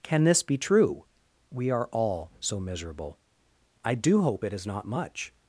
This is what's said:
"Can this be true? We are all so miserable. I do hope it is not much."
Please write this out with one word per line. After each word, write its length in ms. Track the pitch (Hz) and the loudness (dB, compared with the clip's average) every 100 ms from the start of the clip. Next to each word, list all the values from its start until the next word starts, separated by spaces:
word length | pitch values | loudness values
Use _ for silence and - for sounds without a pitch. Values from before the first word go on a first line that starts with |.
"Can 200 | - 156 | 0 4
this 180 | 160 170 | 6 4
be 160 | - 139 | 2 -4
true? 480 | - 202 156 71 _ _ _ _ _ | 4 4 4 0 _ _ _ _ _
We 180 | 123 127 | -6 -2
are 180 | 120 - | -2 -2
all 440 | 113 110 87 76 _ | 0 0 -2 -8 _
so 200 | - 101 | -6 -6
miserable. 600 | 92 90 85 78 76 - _ _ _ _ _ _ | -6 -8 -10 -10 -12 -12 _ _ _ _ _ _
I 120 | 113 | -4
do 260 | 120 151 208 | 0 4 4
hope 220 | 165 98 | 2 0
it 100 | 104 | -4
is 120 | 98 98 | -6 -6
not 200 | 101 95 | -6 -6
much." 480 | 131 - - - _ | -6 -6 -10 -14 _